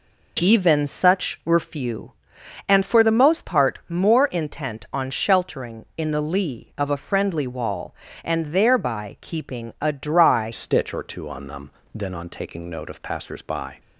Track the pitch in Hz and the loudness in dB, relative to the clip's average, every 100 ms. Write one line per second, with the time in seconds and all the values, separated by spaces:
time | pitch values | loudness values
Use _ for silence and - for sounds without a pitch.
0 | _ _ _ - 180 220 175 147 143 - | _ _ _ 0 4 4 4 2 2 4
1 | 180 185 - - - 170 - 151 123 110 | 4 4 -2 -6 2 2 0 -6 -4 -6
2 | - _ _ - - - - 196 185 226 | -10 _ _ -20 -20 -12 2 2 4 4
3 | 220 226 277 330 - 170 135 - _ 170 | 4 6 4 4 0 2 2 0 _ 0
4 | 190 233 277 175 151 - 139 107 - 139 | 4 4 2 -2 -4 -4 -6 -8 -6 -6
5 | 131 - - 190 180 139 120 113 - - | -4 -2 2 2 2 -8 -8 -10 -12 -6
6 | 156 151 151 185 175 117 - - 143 143 | -2 -2 -2 -2 -2 -6 -12 -4 -2 -2
7 | - 196 202 160 131 123 113 92 - _ | 0 0 0 0 -4 -2 -2 -2 -6 _
8 | - - - 165 151 170 226 254 139 110 | -20 -14 -4 -2 0 2 4 2 0 -4
9 | 107 - - 160 - 123 113 - 156 143 | -8 -12 -6 -6 -6 -8 -8 -4 -4 -2
10 | 147 170 160 120 110 - - 123 - 80 | 0 6 6 4 0 -4 2 2 2 -6
11 | - - 76 69 69 71 69 _ _ 107 | -8 -10 -8 -8 -10 -12 -14 _ _ -8
12 | 98 90 87 - 90 - 87 82 78 80 | -6 -6 -8 -8 -10 -8 -8 -8 -8 -12
13 | - 82 - 73 - 76 69 67 _ | -6 -6 -6 -10 -6 -6 -6 -14 _